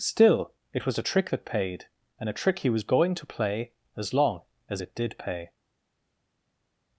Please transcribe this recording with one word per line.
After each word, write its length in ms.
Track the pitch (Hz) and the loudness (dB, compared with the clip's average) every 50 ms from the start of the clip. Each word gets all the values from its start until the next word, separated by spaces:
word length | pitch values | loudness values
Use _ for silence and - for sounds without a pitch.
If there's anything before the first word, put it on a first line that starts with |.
| - | -6
Still, 480 | - - - 220 220 147 101 87 - _ _ _ _ - | -6 6 6 8 8 8 4 0 -8 _ _ _ _ -6
it 140 | 127 - | -4 -2
was 100 | 135 117 | -2 -2
a 60 | - | -2
trick 300 | 110 - - 190 185 - | -4 0 0 0 0 0
that 180 | - - _ | -6 -6 _
paid. 400 | - - 107 95 92 90 90 - _ _ _ _ _ _ _ | -4 -2 -2 -2 -2 -4 -8 -12 _ _ _ _ _ _ _
And 80 | 117 107 | -6 -6
a 40 | |
trick 260 | 104 - - 196 185 - | -6 0 0 0 0 2
he 100 | - 131 | 0 2
was 140 | 113 110 | 2 2
going 320 | 104 - 131 135 170 185 185 | 0 2 2 2 2 2 0
to 100 | 175 - | -6 -8
play 460 | - - - 113 101 101 113 120 - _ _ _ _ _ | -14 -4 -2 -2 -2 -2 -4 -6 -8 _ _ _ _ _
as 160 | - - - | -8 -6 -2
long 300 | - 135 147 123 95 87 _ _ _ _ _ _ | 2 2 2 2 0 -4 _ _ _ _ _ _
as 140 | 104 98 | -6 -6
it 120 | 92 - _ | -6 -8 _
did 200 | - 117 117 - - | -4 -4 -4 -4 -8
pay. 320 | - 101 90 87 85 - _ _ _ _ _ _ _ _ _ _ _ _ _ _ _ _ _ _ _ _ _ _ _ _ _ _ _ _ _ | -8 -6 -6 -6 -8 -12 _ _ _ _ _ _ _ _ _ _ _ _ _ _ _ _ _ _ _ _ _ _ _ _ _ _ _ _ _